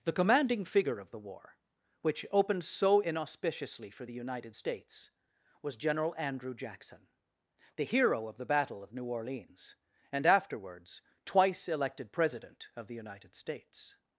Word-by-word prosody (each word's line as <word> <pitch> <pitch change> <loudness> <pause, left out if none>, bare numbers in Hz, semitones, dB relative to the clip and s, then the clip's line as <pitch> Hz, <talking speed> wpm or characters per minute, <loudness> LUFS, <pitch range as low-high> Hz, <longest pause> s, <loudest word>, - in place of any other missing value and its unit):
The 165 - +1
commanding 235 - +5
figure 200 +2 +3
of 100 - -15
the 115 - -10
war, 100 -2 -15 0.4
which 155 -2 0
opened 200 -2 +3
so 195 +4 +5
inauspiciously 160 - -3
for 125 - -12
the 120 -1 -11
United 120 -2 -7
States, - - -6 0.5
was 145 -5 -5
General 155 +5 0
Andrew 130 -4 -4
Jackson, 115 - -11 0.7
the 150 - 0
hero 230 - +3
of 110 - -11
the 125 - -8
battle 145 -8 +1
of 100 - -16
New 125 0 -7
Orleans, 120 -4 -7 0.3
and 140 +3 0
afterwards 95 - +3 0.2
twice 190 -1 +4
elected 135 -7 -2
President 155 -8 -2
of 115 -3 -11
the 120 - -9
United 105 -4 -13
States. - - -9
140 Hz, 150 wpm, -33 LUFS, 115-175 Hz, 0.7 s, commanding